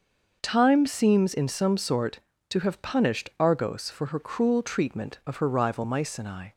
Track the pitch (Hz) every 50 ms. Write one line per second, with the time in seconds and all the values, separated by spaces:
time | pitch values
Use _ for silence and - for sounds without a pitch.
0 | _ _ _ _ _ _ _ _ - - - 233 240 262 277 294 285 269 - -
1 | 233 214 208 202 190 180 - 156 143 131 - - 190 190 196 190 - - 143 120
2 | 120 110 - - _ _ _ _ _ _ - 185 165 190 170 _ - - - 269
3 | 220 127 110 - - - _ - 160 165 165 - 120 107 - - - - - -
4 | 151 139 160 151 - - - - 233 240 240 240 233 - - - 160 123 - 110
5 | 107 127 - - _ 143 135 - 156 139 127 127 120 117 113 - 113 117 127 143
6 | 151 - - - 110 104 95 92 92 104 _